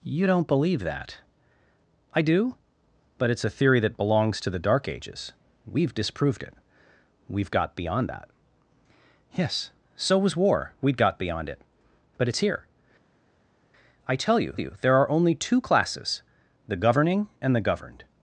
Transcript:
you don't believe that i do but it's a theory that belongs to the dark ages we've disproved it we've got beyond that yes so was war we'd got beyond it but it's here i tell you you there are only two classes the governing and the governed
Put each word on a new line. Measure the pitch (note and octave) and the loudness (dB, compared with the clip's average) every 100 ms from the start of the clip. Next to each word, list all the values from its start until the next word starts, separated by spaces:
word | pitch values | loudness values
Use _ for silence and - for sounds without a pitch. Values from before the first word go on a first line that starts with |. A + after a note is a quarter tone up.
you | C3 C#3+ | -6 -2
don't | F#3+ F#3 D#3+ | 2 2 2
believe | C#3 E3 D#3+ | 2 2 -2
that | E2+ C#2 B1+ - _ _ _ _ _ _ _ _ _ | -4 -6 -12 -18 _ _ _ _ _ _ _ _ _
i | E3 | 0
do | D#3+ E3+ B3 - _ _ _ _ _ _ | 2 2 0 -6 _ _ _ _ _ _
but | A#2+ | -2
it's | A#2+ | 0
a | A2 | -4
theory | - C3+ B2+ | 2 4 6
that | G#2+ - | 2 0
belongs | G#2 A2 A2 G2+ | 2 2 2 -2
to | - | -4
the | F2 | -2
dark | F#2+ B2+ - | 0 0 -2
ages | B1+ - - - _ _ _ | -10 -12 -14 -16 _ _ _
we've | - C#3 D#3+ | -6 -4 -2
disproved | - G#2 - C#3+ - | -4 -8 -2 -2 -2
it | - - _ _ _ _ _ _ - | -12 -18 _ _ _ _ _ _ -8
we've | G2 G2 | -6 -2
got | G2 D#2+ | -2 -2
beyond | - E2+ G#2+ F#2+ | -6 -4 -4 -4
that | G#1 - _ _ _ _ _ _ _ _ _ _ | -8 -18 _ _ _ _ _ _ _ _ _ _
yes | - E3 - - _ _ | -4 -4 -4 -8 _ _
so | - - F#3+ | -10 0 2
was | G3 | 2
war | E3 G3 F2 C2+ _ | 2 2 2 -2 _
we'd | C3+ B2 | -2 2
got | G#2 - | 0 2
beyond | F2+ E2 D2+ | -6 -4 -6
it | C#2 _ _ _ _ _ - | -10 _ _ _ _ _ -2
but | B2 | -2
it's | - | 0
here | G#3 - _ _ _ _ _ _ _ _ _ _ _ _ _ _ - | -2 -2 _ _ _ _ _ _ _ _ _ _ _ _ _ _ -6
i | C3+ | -4
tell | - A3+ | 0 0
you | D2+ - | 0 -4
you | D#2 - | -8 -2
there | B2+ C3 | 2 4
are | C#3 | 4
only | D#3 E3+ | 2 2
two | D#3+ - B3+ | 0 0 -2
classes | - C#3 - - - - _ _ _ _ - | 2 2 2 -6 -8 -10 _ _ _ _ -6
the | F#2+ | 2
governing | A2 A#2+ D#3+ F#3+ G#3 _ | 4 4 2 0 -4 _
and | C3+ B2 | 0 0
the | G2 | 0
governed | E2+ B1+ - - _ | -2 -6 -20 -20 _